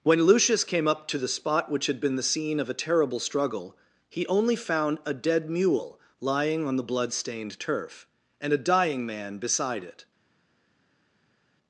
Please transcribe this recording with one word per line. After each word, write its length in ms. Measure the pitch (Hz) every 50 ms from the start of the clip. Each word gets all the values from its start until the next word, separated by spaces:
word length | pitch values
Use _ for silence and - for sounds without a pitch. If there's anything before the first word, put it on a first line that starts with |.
| _
When 200 | 156 165 165 165
Lucius 400 | 175 214 240 - - 240 - -
came 240 | - 180 170 156
up 200 | 156 156 - - -
to 100 | - 147
the 80 | 127
spot 420 | 120 - - - 160 151 160 170 -
which 160 | 151 135 -
had 140 | - 139 120
been 160 | 147 139 131
the 80 | 131 123
scene 360 | - - 160 156 151 156 151
of 120 | 131 113
a 80 | 127 -
terrible 400 | - 156 170 165 151 127 123 117
struggle, 580 | - - - 143 143 139 110 101 87 87 - _ _ _ _ _ _ _
he 160 | - 170 180
only 300 | - 185 202 220 240 233
found 420 | 226 - - 165 156 156 151 151 156 -
a 80 | 151 143
dead 340 | 127 - 160 165 165 156
mule 520 | 156 165 175 190 180 147 113 - - - _ _ _ _ _
lying 460 | 127 135 139 139 147 156 160 160 156
on 100 | 135 131
the 80 | 127 120
blood 300 | 110 123 123 123 120 117
stained 480 | - - 131 117 113 110 104 - _
turf, 480 | - - 147 110 82 - - - - _ _ _ _ _ _ _
and 140 | 143 147 147
a 120 | 139 120
dying 400 | 175 180 185 185 165 143 127 120
man 340 | 113 107 104 101 101 101 98
beside 440 | 120 113 - - 147 131 120 104 90
it. 220 | 85 - - - _ _ _ _ _ _ _ _ _ _ _ _ _ _ _ _ _ _ _ _ _ _ _ _ _ _ _ _ _ _ _ _